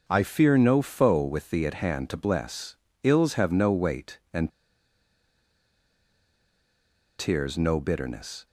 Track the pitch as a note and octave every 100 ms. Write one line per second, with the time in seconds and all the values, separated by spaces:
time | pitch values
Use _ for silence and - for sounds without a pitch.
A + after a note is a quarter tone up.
0 | _ C3+ G2+ - D3+ C3+ A#2+ C3+ C3+ -
1 | B2+ D#2+ C#2+ D2+ - E2+ D2+ - F#2+ C#2+
2 | C2 F2 G2+ F2 A#1 - - - _ _
3 | C3 D3+ D#3+ - F#2 F2+ G#2 F#2+ F2 C2
4 | - - _ F2 D#2+ _ _ _ _ _
5 | _ _ _ _ _ _ _ _ _ _
6 | _ _ _ _ _ _ _ _ _ _
7 | _ - - D#2+ C#2 E2 E2 D#2+ C#2+ D#2+
8 | C2 A1 - - _